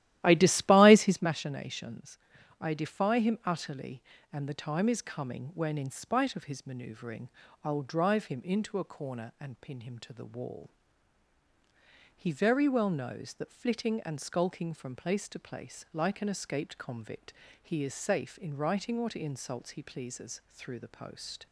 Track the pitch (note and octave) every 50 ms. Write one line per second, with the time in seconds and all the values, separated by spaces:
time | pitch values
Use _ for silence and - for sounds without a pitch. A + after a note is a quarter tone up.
0 | _ _ _ _ - F3 F3 D#3 F#3+ F3 - - - - G3 G3 G3+ G#3 A3 G#3
1 | - - F3 - - E3+ D3 - - D3+ C#3 C3 - C3+ - - - A#2+ A2+ -
2 | - - - _ _ _ - - - - - _ - D#3+ D#3 D3 D#3 - - -
3 | G3 G3+ A#3 B3 G#3+ A3+ A3+ - - F3+ E3+ - - - C#3+ C3 - B2+ C3 B2+
4 | _ - - - _ _ - C#3+ C#3+ C#3 D3 - - D#3 D3+ E3 G3+ A#3 A#3+ -
5 | - - - - C#3 B2 B2 B2 B2 C#3+ F#3 E3 E3 D#3 D3+ D3 C3+ C3+ - -
6 | - _ A3+ B3+ C#4 B3+ - F3+ - - C#3 - - C3+ C3 B2 B2+ B2+ A2 -
7 | A#2+ A#2 A2 - A#2+ B2 _ - - - - _ - D3+ D3 D3 C#3 A#2+ - E3
8 | E3+ G3 G#3+ G#3+ G3+ - D3+ B2 - F3+ F#3 G#3+ G3+ - - G3 E3 _ - -
9 | D#3 C3+ B2+ A#2 A2+ A#2+ _ _ D3 C#3 A#2 _ - - C#3 B2 A2 C3 B2 A#2
10 | - - A#2+ A2 A#2 A2 A2+ A#2+ B2 - - - - - _ _ _ _ _ _
11 | _ _ _ _ _ _ _ _ _ _ _ _ _ _ _ _ _ - - -
12 | - - _ _ - F3+ C#3+ - G3+ A3 B3 C#4 D4 D4 B3+ A#3+ G#3+ G3+ F3 C#3
13 | B2+ A#2 G#2 A2 - - - _ - _ - - - A#3+ A3 - - A3+ A3 A3
14 | - E3+ D#3 C#3 - - - F3 F3 F#3 - - F3 E3 D#3 - - C3+ B2 -
15 | - E3+ G3 G3+ - - - E3 - - - - - - - - - _ - D#3+
16 | D#3+ F#3+ G3+ - G#3 G#3 F#3+ - - - - C#3 D#3+ - - - - - B2 A#2
17 | A2 - - - _ - - - - - - _ _ - F3 D3+ C#3+ C3+ - -
18 | - - G3 D#3+ - - - - F#3+ D#3+ C#3+ C#3 D3+ D#3+ G3 G3+ - - A#3 A#3
19 | A#3+ A3 - F3 D#3 D3+ C#3 - - - C3 A#2+ - - - - C#3 - - C#3+
20 | B2+ A#2+ B2 - F#2+ A#2+ - - _ _ - - - - B2+ A2+ A2 - - -
21 | - - - - - - - - - _